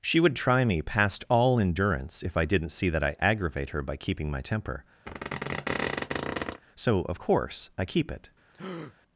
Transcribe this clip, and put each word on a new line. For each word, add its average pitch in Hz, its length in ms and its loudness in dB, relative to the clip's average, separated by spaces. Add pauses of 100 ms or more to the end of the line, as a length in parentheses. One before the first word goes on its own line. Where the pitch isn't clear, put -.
She - 180 2
would 165 160 4
try 127 300 4
me 87 160 2
past - 480 0
all 123 300 6
endurance 90 640 0
if 87 140 -2
I 82 100 4
didn't 82 240 2
see - 180 0
that 80 160 2
I 71 160 0
aggravate 90 500 0
her 76 120 -4
by 71 160 -6
keeping 82 320 -4
my 69 100 -4
temper, - 440 -6 (1900)
so, 98 280 2
of - 160 -4
course, - 600 -2
I 95 80 0
keep - 260 0
it. - 200 -12 (840)